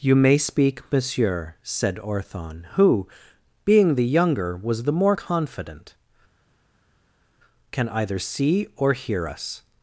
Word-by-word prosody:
"You 135 -1 +5
may 135 +2 +6
speak, 135 -2 +1
monsieur," 115 - -1
said - - -3
Orthon, 90 -5 -8
who 120 - +4 0.6
being 205 -5 +6
the 125 -3 +1
younger 135 - +1
was 115 +4 -3
the 145 +6 -1
more 200 +2 +4
confident; 170 -6 -5 1.8
"can 120 -2 -2
either 110 -3 -3
see 155 - -1
or 140 0 +2
hear 110 -10 -4
us." 75 - -8
130 Hz, 120 wpm, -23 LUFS, 100-145 Hz, 1.8 s, may